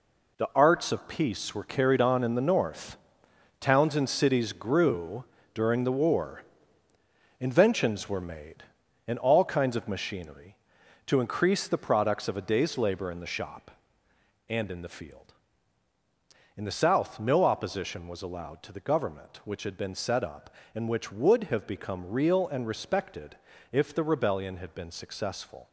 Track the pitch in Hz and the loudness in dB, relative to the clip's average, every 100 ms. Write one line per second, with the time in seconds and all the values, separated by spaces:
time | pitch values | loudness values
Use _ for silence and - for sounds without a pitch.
0 | _ _ _ _ 107 131 151 170 - 113 | _ _ _ _ 0 6 6 6 0 -4
1 | - - 147 95 - 104 - - 131 131 | -4 -2 -2 -2 -8 -10 -6 2 4 6
2 | 123 127 117 120 143 185 85 - - - | 4 4 0 0 2 2 0 -6 -16 -18
3 | _ _ _ _ _ _ - 135 156 143 | _ _ _ _ _ _ 4 6 6 2
4 | 135 - 143 127 110 95 107 156 165 90 | 0 2 4 4 0 -4 0 4 4 2
5 | 85 110 - _ _ - 110 120 123 131 | -6 -10 -12 _ _ 0 2 2 2 2
6 | 160 113 73 71 - _ _ _ _ _ | 2 2 0 -10 -20 _ _ _ _ _
7 | _ _ _ _ 131 127 220 233 123 104 | _ _ _ _ 2 6 6 6 0 -2
8 | - 98 87 80 78 - - _ _ _ | -4 -6 -6 -12 -14 -20 -20 _ _ _
9 | - 120 127 156 185 147 131 117 - 95 | -8 -2 4 4 4 0 0 -2 -4 -6
10 | - 95 80 71 85 _ _ _ _ _ | -6 -10 -12 -16 -20 _ _ _ _ _
11 | - 139 117 - 180 196 - 120 - 113 | 0 0 0 2 2 2 0 -4 2 2
12 | 107 104 - 98 92 110 156 - 107 92 | 4 0 -4 -6 0 2 2 0 -2 -2
13 | 92 87 85 - 87 - - - _ _ | -6 -8 -10 -8 -8 -12 -20 -20 _ _
14 | _ _ _ _ _ 117 101 87 87 - | _ _ _ _ _ -4 -4 -8 -12 -14
15 | 76 67 _ _ _ _ _ _ _ _ | -16 -18 _ _ _ _ _ _ _ _
16 | _ _ _ - _ - 104 - 156 185 | _ _ _ -20 _ -8 -8 2 4 4
17 | 95 - 110 160 160 107 104 98 85 92 | 0 -4 2 4 4 2 -4 -6 -6 -8
18 | 87 87 92 87 78 78 - 95 - 156 | -12 -10 -8 -8 -12 -14 -16 -10 -2 -2
19 | 113 73 - - - 101 104 92 98 92 | -2 -8 -20 -18 -10 -6 -8 -6 -6 -6
20 | - 120 90 73 - - - 110 113 113 | -2 0 -2 -10 -20 -20 -14 -8 -4 -4
21 | - 98 151 233 208 117 - 98 - 92 | -4 0 4 4 2 -4 -4 -8 -6 -8
22 | 90 120 156 185 180 131 113 107 - 190 | -4 0 2 2 0 -4 -6 -8 -2 -4
23 | - - 76 - _ - - 127 147 - | -4 -16 -16 -20 _ -20 -4 -2 0 -2
24 | 156 151 107 98 95 92 90 - 85 - | 0 0 2 0 -4 -8 -10 -10 -12 -12
25 | - - 101 - - 64 62 | -14 -6 -6 -6 -16 -18 -20